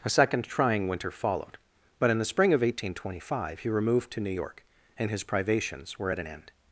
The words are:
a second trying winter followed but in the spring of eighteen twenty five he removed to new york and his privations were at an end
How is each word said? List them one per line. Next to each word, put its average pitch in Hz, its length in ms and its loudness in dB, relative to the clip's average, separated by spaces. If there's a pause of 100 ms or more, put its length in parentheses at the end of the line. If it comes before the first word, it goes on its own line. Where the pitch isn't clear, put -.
a 113 60 -2
second 131 360 4
trying 110 420 0
winter 92 240 -2
followed - 480 -4 (400)
but 123 100 4
in 113 80 4
the 113 80 0
spring 190 280 4
of 123 100 4
eighteen 113 320 -2
twenty 95 380 -8
five 82 260 -6
he 117 100 -6
removed 113 440 2
to - 60 -6
new 98 140 -2
york - 320 -6 (340)
and 110 120 -2
his 104 140 -4
privations 101 720 -2
were 95 120 -2
at 90 120 -2
an 80 80 -8
end 78 240 -16 (200)